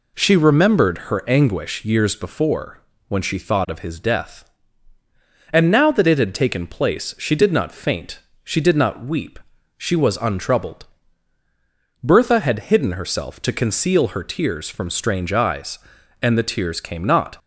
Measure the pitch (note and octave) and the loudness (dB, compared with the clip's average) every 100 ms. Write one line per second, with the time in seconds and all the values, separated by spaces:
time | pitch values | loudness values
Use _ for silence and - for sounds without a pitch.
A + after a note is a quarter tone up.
0 | _ - - F#3+ D3+ D3 G3 G3+ G2 E2+ | _ -4 2 4 6 6 4 4 2 0
1 | - G2+ A#2 C3+ C#3 F2+ D#2 - G#2+ A2 | -6 -6 0 2 2 0 -8 -8 -2 2
2 | G#2 - F#2 - D#3 E2+ - - _ _ | 0 -2 -10 -2 -2 -2 -6 -18 _ _
3 | _ G2+ - F#2+ - G#2 F2+ D#2+ E2+ E2 | _ -4 -4 -6 -2 -2 -2 -6 -10 -6
4 | A2 G#2+ - - _ _ _ _ - - | -2 -2 -4 -18 _ _ _ _ -20 -20
5 | _ _ _ _ _ D#3+ E3 A3 D4+ - | _ _ _ _ _ 4 6 4 4 4
6 | E3 D3 G#2 - C3 - E2+ - B2+ D#2 | 4 4 0 0 -2 -2 -8 -2 -2 -2
7 | - - - D3+ G3+ D3+ D#2+ - - F#2 | -8 -12 -4 2 2 2 -2 -6 -6 -6
8 | - - _ _ - E3+ D#3 D3+ A#2 - | -8 -18 _ _ -6 0 2 2 0 -2
9 | A#2 D#3 D#2+ - - _ _ _ - F3 | -6 -6 -6 -16 -20 _ _ _ -2 2
10 | C3 G2 A2+ F#2+ - A#2+ F2 - - _ | 2 0 -4 -4 0 -2 -2 -14 -20 _
11 | _ _ _ _ _ _ _ _ _ _ | _ _ _ _ _ _ _ _ _ _
12 | B2 F#3+ A#3+ A#3 C#3+ G#2 - G3+ B2 F2+ | 4 4 6 0 0 -4 0 0 0 -4
13 | F2 - C2 - - - A#2 - F3+ F3+ | -6 -6 -8 -8 -8 -2 -4 -2 0 2
14 | A#2+ G2 E2+ - C#3+ D#2+ - - F2+ - | 0 -4 -8 -4 -4 -4 -10 -8 -8 -4
15 | A#2 F#2+ E2+ G#2 A2 C#2+ - - _ _ | -2 -2 -2 -2 -2 -4 -10 -16 _ _
16 | _ _ A#2+ A#2 A2+ - F2 E2 - E2+ | _ _ 0 2 0 -4 -4 -6 -10 -6
17 | F#2 D#3+ - - | 0 0 -2 -14